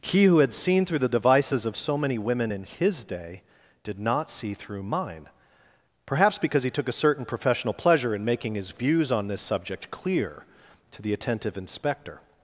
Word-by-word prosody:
He 195 +2 +5
who 175 -4 +8
had 135 -6 +5
seen 185 +6 +3
through 165 -4 -1
the 130 - +2
devices 130 +1 +4
of 110 -2 -3
so 150 -2 -1
many 140 -4 -1
women 115 +1 -1
in 100 -2 -6
his 170 - -1
day 90 0 -10 0.4
did 105 -2 -8
not 120 +9 -1
see 105 -4 -5
through 100 0 -10
mine, 80 -6 -5 0.8
perhaps 205 +2 +4
because 150 -7 +1
he 130 - 0
took 145 0 -3
a - - 0
certain 145 -1 +2
professional 120 -1 0
pleasure 145 -10 +3
in 105 0 -5
making 115 -2 -1
his 100 -2 -7
views 150 +2 +1
on 105 -4 0
this 100 -2 -4
subject - - -5
clear - - -3 0.5
to - - -17
the 105 0 -3
attentive 110 -1 -3
Inspector. 145 +9 -6
120 Hz, 190 wpm, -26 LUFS, 105-145 Hz, 0.8 s, who